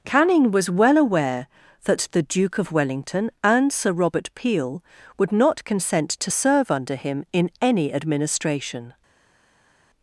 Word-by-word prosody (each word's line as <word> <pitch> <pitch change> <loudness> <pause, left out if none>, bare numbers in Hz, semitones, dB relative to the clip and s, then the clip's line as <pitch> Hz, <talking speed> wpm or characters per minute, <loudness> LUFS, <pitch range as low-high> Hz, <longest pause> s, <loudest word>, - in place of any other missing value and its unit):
Canning 295 - +4
was 195 -1 +1
well 225 +11 +5
aware 150 - +1 0.4
that - - +1
the 175 - +1
Duke 190 +7 -1
of 200 -7 -3
Wellington 155 +8 -2
and 250 +7 +4
Sir 210 -9 0
Robert 175 -1 -2
Peel 170 - -3 0.4
would 195 -1 0
not 295 +9 +2
consent 175 -6 -1
to 190 - -2
serve 275 - +2
under 135 -1 -2
him 140 +2 -6
in 175 -1 +1
any 215 - +1
Administration. 145 -4 -3
180 Hz, 140 wpm, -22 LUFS, 145-230 Hz, 0.4 s, well